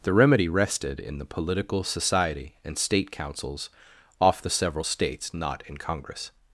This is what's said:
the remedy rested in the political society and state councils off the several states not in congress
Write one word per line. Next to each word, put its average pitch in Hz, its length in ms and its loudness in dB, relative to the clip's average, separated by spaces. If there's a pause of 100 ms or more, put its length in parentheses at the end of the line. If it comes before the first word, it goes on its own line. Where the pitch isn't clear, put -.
the 92 100 2
remedy 113 360 8
rested 82 500 0
in 71 200 -8
the 69 60 -8
political 92 580 -2
society 82 720 0 (100)
and - 120 -6
state - 340 0
councils 71 580 -8 (500)
off 92 220 6
the - 80 -4
several 78 360 0
states - 500 -2
not 78 320 -4
in 71 120 -12
congress - 540 -8 (220)